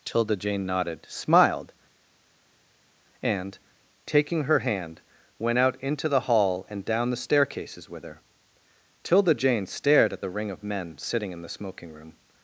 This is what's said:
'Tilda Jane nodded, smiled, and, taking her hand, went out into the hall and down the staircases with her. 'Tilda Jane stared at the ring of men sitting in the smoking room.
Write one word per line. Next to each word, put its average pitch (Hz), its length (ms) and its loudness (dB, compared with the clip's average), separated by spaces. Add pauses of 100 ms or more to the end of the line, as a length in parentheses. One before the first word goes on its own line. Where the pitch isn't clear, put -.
'Tilda 110 300 2
Jane 98 300 -2
nodded, 90 420 -2
smiled, 117 640 2 (1500)
and, 98 380 -2 (460)
taking 151 380 0
her 143 160 2
hand, 92 420 -4 (380)
went 117 200 0
out 127 220 2
into 143 280 -2
the 139 120 2
hall 98 480 2
and 101 160 -8
down 117 240 0
the 123 80 -2
staircases 123 720 -2
with 82 140 -10
her. 78 180 -14 (840)
'Tilda 180 300 4
Jane 120 320 2
stared 127 480 2
at 95 100 -8
the 95 100 -4
ring 104 200 -4
of 90 120 -8
men 92 360 -4
sitting 104 340 -4
in 85 100 -10
the 85 60 -10
smoking 90 440 -10
room. 78 240 -16 (260)